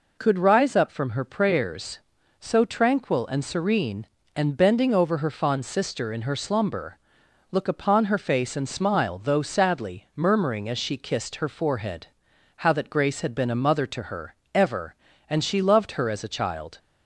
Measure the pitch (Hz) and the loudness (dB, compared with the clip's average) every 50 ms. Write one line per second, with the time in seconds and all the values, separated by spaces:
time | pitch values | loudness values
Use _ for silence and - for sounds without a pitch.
0 | _ _ _ _ - 226 202 180 175 196 208 233 277 269 - 202 156 - - - | _ _ _ _ 2 2 2 6 6 6 6 6 4 4 4 2 2 2 0 -4
1 | 143 123 104 131 127 _ - - 202 196 185 147 113 90 78 - - - - - | -4 -2 -2 -4 -6 _ -2 0 2 2 2 2 0 -2 -6 -10 -12 -14 -14 -16
2 | _ _ _ _ _ _ _ _ - - - 226 233 - - - 233 240 269 262 | _ _ _ _ _ _ _ _ -8 0 2 2 2 2 0 2 2 2 2 0
3 | - - 185 127 113 - 131 143 135 - - 180 160 196 226 220 160 113 98 101 | 0 0 -2 -2 0 -2 -2 -4 -4 -2 -4 -4 -2 0 0 0 0 -2 -4 -6
4 | 110 _ _ _ _ _ _ 151 151 147 143 - 180 196 226 233 254 262 226 185 | -10 _ _ _ _ _ _ -2 -2 -2 2 4 4 4 4 4 2 2 4 2
5 | 175 156 165 147 151 151 - - - 147 139 135 127 - - 196 190 - - - | 2 2 0 -2 -2 -4 -2 0 0 0 0 -2 -4 -4 -4 -4 -4 -4 -6 -6
6 | 123 110 110 117 110 135 143 131 - - 202 220 226 170 - 92 78 82 - _ | -6 -4 -4 -4 -4 -4 -4 -4 -4 -2 0 0 0 0 -2 -6 -8 -10 -16 _
7 | _ _ _ _ _ _ _ _ _ _ - 185 - - 170 - - 202 196 220 | _ _ _ _ _ _ _ _ _ _ -4 -2 -2 -2 -6 -2 2 2 4 4
8 | 226 196 208 190 - - 147 127 127 - - 147 135 - - - 190 202 208 180 | 4 2 0 -2 0 0 0 0 0 -2 -4 -6 -6 -6 -4 -2 0 0 2 2
9 | 127 95 87 92 104 139 143 151 143 - - - 190 185 175 131 113 95 90 92 | 0 0 -4 -6 -2 0 0 0 0 0 2 2 2 2 2 -2 -4 -8 -8 -12
10 | _ _ _ 143 160 185 214 220 180 135 113 104 101 107 123 - - - 147 127 | _ _ _ 0 2 2 2 2 2 0 -2 -4 -4 -4 -4 -6 -4 -6 -6 -8
11 | - - 143 113 - - - - 160 139 - - 165 151 135 110 107 104 87 80 | -4 -4 -4 -4 -4 -6 -6 -6 -6 -6 -4 -2 -2 -2 0 -2 -4 -6 -8 -8
12 | - _ _ _ _ _ _ _ _ _ _ - - 165 156 151 127 - - 151 | -12 _ _ _ _ _ _ _ _ _ _ 0 2 2 2 2 -2 -2 0 0
13 | 139 143 139 - - 143 113 131 127 120 120 120 131 143 156 147 135 - - 127 | 0 0 0 -2 -6 -6 -2 -2 -2 0 0 0 2 2 2 2 0 -4 -6 -10
14 | 104 - 101 85 78 - _ _ _ _ - 190 196 135 120 92 82 80 - _ | -8 -8 -10 -10 -10 -14 _ _ _ _ 2 2 2 2 0 -8 -8 -10 -16 _
15 | _ _ _ _ _ _ 151 156 147 - - 196 190 190 208 220 208 - - - | _ _ _ _ _ _ -2 -2 -2 0 -2 0 2 4 4 4 2 0 -4 -2
16 | 127 113 107 101 - 107 - - 113 92 85 78 76 78 - - _ _ _ _ | -2 -2 -2 -4 -6 -10 -4 -4 -4 -4 -4 -8 -10 -14 -16 -20 _ _ _ _
17 | _ | _